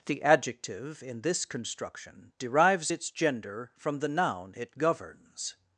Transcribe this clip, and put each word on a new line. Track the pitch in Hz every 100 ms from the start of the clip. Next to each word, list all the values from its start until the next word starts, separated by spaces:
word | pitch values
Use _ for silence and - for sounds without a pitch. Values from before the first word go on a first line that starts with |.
| -
The | 143
adjective | 143 156 127 113 - 95 139 156
in | 123 117
this | 151 180
construction | - 127 110 - 110 - - - - _
derives | 123 139 180 190 151
its | 170 -
gender | - 160 123 101 104 123
from | _ 151 143
the | 147
noun | 151 170 95 95
it | 104 120 131
governs. | 156 160 87 - _ - - - _